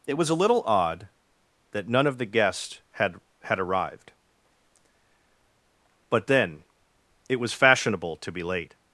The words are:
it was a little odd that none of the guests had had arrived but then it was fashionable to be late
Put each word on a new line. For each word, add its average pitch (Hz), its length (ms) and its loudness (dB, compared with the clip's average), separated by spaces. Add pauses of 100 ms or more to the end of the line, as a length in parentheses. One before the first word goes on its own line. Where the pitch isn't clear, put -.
it 143 100 -4
was 156 140 0
a 165 40 2
little 214 300 2
odd 95 440 0 (640)
that 101 160 -6
none 131 180 2
of 131 120 -2
the 123 80 -4
guests 101 540 -2 (120)
had 95 240 -2 (260)
had - 180 -2
arrived 90 520 -4 (2000)
but 110 180 0
then 101 340 2 (680)
it 131 80 0
was 117 160 -4
fashionable 101 640 2
to - 160 -10
be 87 100 -8
late 85 340 -6 (180)